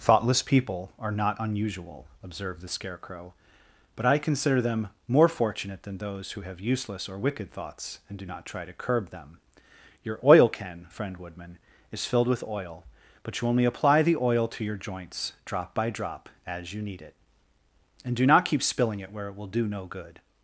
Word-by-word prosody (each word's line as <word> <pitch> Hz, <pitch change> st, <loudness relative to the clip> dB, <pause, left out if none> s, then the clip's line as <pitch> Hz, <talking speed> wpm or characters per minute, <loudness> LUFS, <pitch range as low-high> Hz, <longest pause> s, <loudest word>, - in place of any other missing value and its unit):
"Thoughtless 115 Hz, +3 st, +6 dB
people 95 Hz, -10 st, +1 dB
are 110 Hz, -2 st, -5 dB
not 105 Hz, 0 st, 0 dB
unusual," 105 Hz, -5 st, -5 dB, 0.2 s
observed 90 Hz, 0 st, -8 dB
the -, -, -11 dB
Scarecrow, 90 Hz, 0 st, -8 dB, 0.6 s
"but 110 Hz, -, -8 dB
I 130 Hz, +3 st, +6 dB
consider 145 Hz, -3 st, +2 dB
them 115 Hz, -3 st, -1 dB, 0.2 s
more 150 Hz, +7 st, +7 dB
fortunate 105 Hz, -, -3 dB
than 100 Hz, -2 st, -9 dB
those 100 Hz, -1 st, -7 dB
who 105 Hz, -, -9 dB
have 95 Hz, -2 st, -11 dB
useless 115 Hz, -2 st, -3 dB
or 95 Hz, 0 st, -10 dB
wicked 125 Hz, -5 st, -3 dB
thoughts -, -, -9 dB
and 100 Hz, -, -10 dB
do 100 Hz, -, -11 dB
not 90 Hz, -, -11 dB
try -, -, -8 dB
to -, -, -15 dB
curb 120 Hz, -7 st, -2 dB
them. 85 Hz, -2 st, -16 dB, 0.7 s
Your 110 Hz, 0 st, -6 dB
oil 145 Hz, -3 st, +11 dB
can, 90 Hz, -5 st, -10 dB
friend 95 Hz, +1 st, -8 dB
Woodman, 85 Hz, 0 st, -15 dB, 0.3 s
is -, -, -3 dB
filled 120 Hz, 0 st, +2 dB
with 125 Hz, -2 st, -1 dB
oil, 90 Hz, -6 st, -8 dB, 0.4 s
but -, -, -6 dB
you 120 Hz, -, 0 dB
only 125 Hz, +1 st, +4 dB
apply 145 Hz, +5 st, +5 dB
the 165 Hz, +1 st, +4 dB
oil 120 Hz, -4 st, +2 dB
to 115 Hz, -, -7 dB
your 105 Hz, 0 st, -4 dB
joints, 95 Hz, -3 st, -6 dB
drop 90 Hz, 0 st, -6 dB
by 110 Hz, +1 st, 0 dB
drop, 110 Hz, -, -7 dB, 0.2 s
as 90 Hz, 0 st, -7 dB
you 105 Hz, +1 st, -7 dB
need 100 Hz, -3 st, -8 dB
it, -, -, -18 dB, 0.9 s
and 125 Hz, -1 st, -2 dB
do 125 Hz, +2 st, +3 dB
not 145 Hz, -, +8 dB
keep 145 Hz, -4 st, +1 dB
spilling 110 Hz, -5 st, +1 dB
it 95 Hz, 0 st, -12 dB
where 105 Hz, -1 st, -7 dB
it 100 Hz, -, -11 dB
will 105 Hz, 0 st, -10 dB
do 115 Hz, +3 st, -1 dB
no 100 Hz, -2 st, -6 dB
good. -, -, -13 dB
105 Hz, 195 wpm, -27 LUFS, 95-120 Hz, 0.9 s, oil